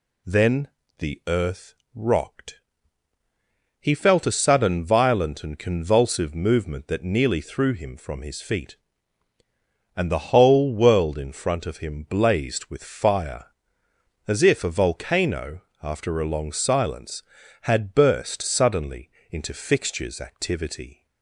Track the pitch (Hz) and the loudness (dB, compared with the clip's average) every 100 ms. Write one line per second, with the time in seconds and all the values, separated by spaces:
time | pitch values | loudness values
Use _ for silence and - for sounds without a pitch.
0 | _ _ - 101 113 131 143 _ _ _ | _ _ -2 4 4 2 -4 _ _ _
1 | 78 - - 87 87 90 - _ _ 117 | -6 -6 -2 -2 -2 -4 -16 _ _ -6
2 | 110 101 67 - - - _ _ _ _ | 0 0 0 -14 -20 -20 _ _ _ _
3 | _ _ _ _ _ _ _ _ 147 147 | _ _ _ _ _ _ _ _ -2 2
4 | 196 180 - - - 139 104 87 82 110 | 4 4 2 0 2 4 4 0 2 2
5 | 127 110 80 73 78 76 - 87 82 110 | 4 2 -2 -6 -10 -10 -6 -6 4 4
6 | 120 - 80 80 98 120 85 69 - 80 | 4 0 -4 -2 0 0 0 -10 -6 -6
7 | 90 107 131 82 - - 135 104 76 73 | -2 0 2 0 -4 -2 -2 -2 -10 -14
8 | - 71 73 - - 101 67 - _ _ | -12 -10 -10 -12 -6 -6 -6 -20 _ _
9 | _ _ _ _ _ _ _ _ _ - | _ _ _ _ _ _ _ _ _ -6
10 | 87 80 - 123 127 135 139 107 120 107 | -2 -4 2 6 8 6 2 4 6 6
11 | 80 71 67 - 90 85 82 - 80 76 | 2 -4 -10 -6 -4 -4 -6 -8 -8 -8
12 | 78 95 113 92 65 - - - - - | -4 2 2 2 -2 -10 -12 -14 -14 0
13 | 107 98 78 58 - _ _ _ _ _ | 0 0 -4 -10 -16 _ _ _ _ _
14 | _ _ - 107 185 - 90 82 92 82 | _ _ -6 2 4 4 -2 2 2 0
15 | - 175 175 73 64 82 _ _ 73 76 | -2 0 0 -2 -8 -14 _ _ -8 -6
16 | - 80 78 78 76 - - 135 98 62 | -4 -4 -2 -4 -6 -4 0 0 -2 -6
17 | 62 - _ - - _ - 113 101 143 | -14 -16 _ -20 -20 _ 0 0 2 4
18 | 147 69 - - - - 123 95 71 62 | 4 4 -4 -10 -6 0 0 0 -6 -10
19 | - _ _ 82 - 78 - 139 - - | -16 _ _ -10 -10 -12 0 0 0 -8
20 | 62 - 65 _ - 85 80 - 64 - | -10 -10 -16 _ -6 -4 -6 -10 -16 -18
21 | _ _ | _ _